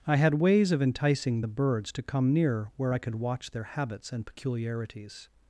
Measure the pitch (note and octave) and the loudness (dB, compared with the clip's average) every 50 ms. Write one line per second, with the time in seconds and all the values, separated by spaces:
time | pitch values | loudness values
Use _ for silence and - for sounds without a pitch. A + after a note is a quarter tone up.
0 | _ - D3+ C#3 D3+ D#3+ D3 D3+ E3+ F#3 G3 G#3 G#3 F3+ F3 C#3 C#3 C3 B2 - | _ 2 2 4 4 4 4 4 4 6 6 6 6 4 2 2 2 2 2 2
1 | D3 D3 C#3+ - - C3+ A#2 A#2 A#2 A2 G#2+ C#3+ C#3 C#3 B2 A2 G2+ - - - | 2 2 2 2 0 0 0 0 -2 -4 -2 0 0 2 0 0 -4 -6 -10 -10
2 | - - - C3+ C3 B2+ C#3+ E3 E3 D3 A#2 G#2+ G#2+ G#2 _ - C3+ B2+ B2+ A#2+ | -8 -4 -2 2 2 4 4 4 2 2 2 -2 -4 -8 _ -4 -2 -2 -2 -2
3 | - A#2+ A2+ A2 A#2+ A#2+ B2+ B2 - - - A#2 A2 - - D3+ C#3+ A#2 G#2+ G2+ | -2 -4 -4 -2 -2 -4 -4 -6 -8 -10 -10 -10 -10 -8 -6 -6 -6 -6 -6 -10
4 | - - B2+ A#2+ A2 - - - - C3+ B2 A#2 A2+ A#2 A#2 A#2 A2+ G#2+ - G#2+ | -10 -8 -8 -8 -8 -8 -12 -8 -6 -4 -4 -2 -4 -4 -4 -6 -8 -8 -12 -16
5 | G#2 G2+ - - - _ _ _ _ | -16 -16 -18 -20 -20 _ _ _ _